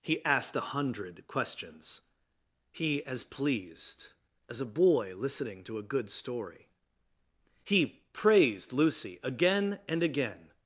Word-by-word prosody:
He 160 0 -1
asked 140 -2 +3
a - - 0
hundred 120 -11 -5
questions. 80 0 -5 0.7
He 150 -3 -1
as 130 -3 +1
pleased 115 - -4 0.4
as - - -2
a 135 - -2
boy 145 - +3
listening 110 -5 -2
to 110 - -7
a 105 - -7
good 120 0 -3
story. 120 +3 -6 1.0
He 200 -3 +2
praised 135 - +5
Lucy 145 - +2
again 195 +9 +2
and 165 +1 -1
again. 125 - -2
135 Hz, 125 wpm, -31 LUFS, 105-160 Hz, 1.0 s, praised